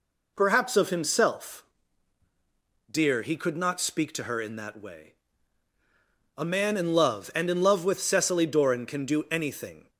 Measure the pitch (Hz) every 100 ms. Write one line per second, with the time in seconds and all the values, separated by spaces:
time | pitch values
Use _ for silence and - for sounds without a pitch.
0 | _ _ _ - 196 233 247 208 180 175
1 | 151 - 196 - - - _ _ _ _
2 | _ _ _ _ _ _ _ _ _ 127
3 | 151 123 107 160 180 156 180 180 - -
4 | 151 - 117 117 110 110 104 107 98 80
5 | 80 _ _ _ _ _ _ _ _ _
6 | _ _ _ - 165 185 208 208 170 165
7 | 147 104 95 160 175 180 185 202 175 180
8 | - 190 - 175 165 151 135 123 117 143
9 | 135 151 - 165 151 - 98 80 _